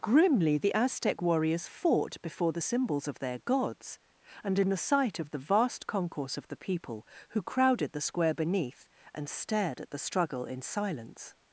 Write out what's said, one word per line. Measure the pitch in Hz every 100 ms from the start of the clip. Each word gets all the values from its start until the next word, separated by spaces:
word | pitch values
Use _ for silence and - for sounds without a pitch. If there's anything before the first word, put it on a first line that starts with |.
Grimly | 208 269 359 247 160 147
the | 202
Aztec | 208 262 - 220 -
warriors | 175 165 160 165 -
fought | - 339 190 - -
before | 165 - 165
the | 165
symbols | - 240 247 143 147
of | 127
their | 127 123
gods, | - 262 185 113 - - _ _ - -
and | 196 190
in | 190
the | 190
sight | - 277 254 -
of | 151
the | 139
vast | 143 202 240 - -
concourse | 202 175 - 135 -
of | -
the |
people | 139 - 180 - 110 - - -
who | 220
crowded | - - 262 254 143
the | 147
square | - 175 165
beneath | 151 160 190 127 - - _ -
and | - 147
stared | - - 214 180 -
at | -
the | -
struggle | - 190 165 127
in | 120 127
silence. | - - 208 139 113 - - - _